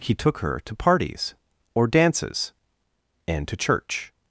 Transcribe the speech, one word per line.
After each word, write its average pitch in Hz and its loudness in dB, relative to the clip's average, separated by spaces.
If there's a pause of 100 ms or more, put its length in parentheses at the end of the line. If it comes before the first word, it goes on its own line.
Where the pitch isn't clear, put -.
He 110 0
took - 0
her 69 -4
to 110 -12
parties - 0 (380)
or 117 2
dances, - 2 (760)
and 76 -2
to - -6
church. - -4 (180)